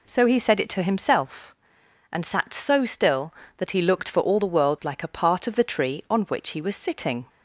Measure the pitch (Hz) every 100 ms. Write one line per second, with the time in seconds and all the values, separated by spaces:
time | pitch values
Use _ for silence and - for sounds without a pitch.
0 | - - 240 247 - 214 - - 180 196
1 | - 220 131 - - _ _ _ _ _
2 | _ 170 170 190 - - - 285 247 -
3 | 185 135 151 - - _ 185 190 175 185
4 | - 180 - 202 196 170 143 147 151 147
5 | 160 - 170 180 - 220 233 - 131 143
6 | _ 226 196 - - 156 170 - - -
7 | - 120 123 _